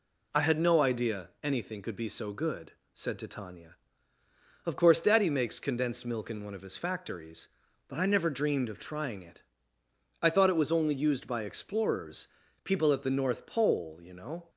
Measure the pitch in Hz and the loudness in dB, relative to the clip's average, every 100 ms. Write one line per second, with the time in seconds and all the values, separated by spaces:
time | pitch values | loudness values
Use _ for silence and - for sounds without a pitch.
0 | _ _ _ 147 151 156 170 165 135 120 | _ _ _ 0 2 2 4 4 4 2
1 | 120 101 87 _ 147 131 - 104 104 104 | 0 -2 -8 _ -2 -2 -2 -6 -6 -4
2 | 110 - 107 104 156 95 82 _ _ - | -4 -4 -4 -4 -4 -4 -10 _ _ -6
3 | 127 101 107 - 92 90 82 - _ _ | -6 -4 -8 -8 -10 -14 -18 -20 _ _
4 | _ _ _ _ _ _ - 139 170 160 | _ _ _ _ _ _ -6 4 6 6
5 | 208 220 190 143 120 - - 123 123 113 | 6 4 4 0 0 -2 -2 0 -2 -2
6 | 120 113 104 107 104 98 92 - 180 180 | -4 -4 -4 -8 -8 -10 -10 -6 -4 -4
7 | - 90 80 82 - _ _ _ _ 135 | -6 -10 -10 -14 -16 _ _ _ _ -2
8 | 190 202 160 131 147 143 117 101 - 151 | 2 2 2 0 0 2 0 -4 -6 -4
9 | 143 101 87 - _ _ _ _ _ _ | -4 -6 -12 -20 _ _ _ _ _ _
10 | _ _ 165 165 190 165 143 165 156 139 | _ _ 2 6 6 4 2 2 2 2
11 | 151 131 - 120 104 - - 214 208 107 | 0 0 -2 -6 -4 -6 -4 -2 0 -2
12 | 80 78 - _ _ _ - 185 151 135 | -4 -8 -10 _ _ _ -4 2 2 2
13 | 135 135 131 120 - 233 214 104 82 80 | 0 0 0 -2 -4 2 2 2 -2 -12
14 | 87 90 104 175 170 | -14 -12 -10 -10 -10